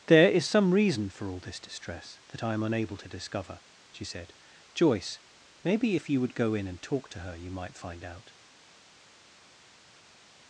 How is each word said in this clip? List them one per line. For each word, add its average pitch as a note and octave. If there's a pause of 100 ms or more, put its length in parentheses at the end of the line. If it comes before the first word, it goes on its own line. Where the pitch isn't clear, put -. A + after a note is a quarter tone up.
"There E3
is F3+
some G3
reason E3
for G2
all F#2
this F#2
distress - (100)
that -
I A2+
am G#2+
unable A2
to -
discover," F#2 (300)
she -
said. F2 (400)
"Joyce, B2+ (440)
maybe G#3+
if D#3
you C3+
would B2
go A2+
in G2+
and F2+
talk -
to -
her F2+
you F2
might F2+
find F2
out." F2 (2250)